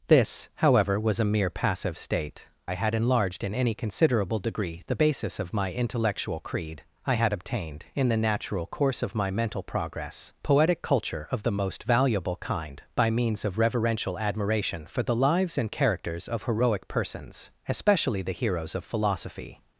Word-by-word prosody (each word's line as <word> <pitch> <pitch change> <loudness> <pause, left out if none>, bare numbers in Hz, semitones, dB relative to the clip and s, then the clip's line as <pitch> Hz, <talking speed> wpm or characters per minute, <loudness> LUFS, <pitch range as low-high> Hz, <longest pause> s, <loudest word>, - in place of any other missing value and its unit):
This, - - +5
however, 100 0 +4
was 110 0 +1
a 115 - +3
mere 105 -2 +2
passive - - -1
state. 75 - -3 0.2
I 90 - -3
had 110 +4 0
enlarged 110 -5 +1
in 100 +1 -3
any 125 -2 +1
considerable 110 - +1
degree 90 -5 -4
the - - -1
basis 155 -7 +2
of 90 -4 -5
my 100 -3 -1
intellectual 110 -7 -1
creed, 80 -2 -6 0.2
I 130 - +3
had 115 -2 +2
obtained, 90 - -5
in 135 -3 +2
the 115 - +2
natural 105 -5 -1
course 135 -3 0
of - - -3
my 100 -3 0
mental 110 +2 -2
progress, - - -4
poetic 155 +5 +4
culture - - 0
of 105 - -2
the 120 - +1
most 100 -1 -2
valuable 115 -8 +2
kind, 75 -4 -6
by 115 - +4
means 115 -2 +1
of 105 -2 -2
reverential 115 -4 +1
admiration 105 -5 -1
for 125 - -2
the 120 - 0
lives 165 +9 +2
and 110 -2 -1
characters 90 - -1
of 115 -3 -4
heroic 115 -4 +1
persons; - - -3 0.2
especially 140 - +3
the 95 0 -5
heroes 90 -9 -1
of 90 -2 -4
philosophy. 105 -5 -2
110 Hz, 170 wpm, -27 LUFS, 95-120 Hz, 0.2 s, This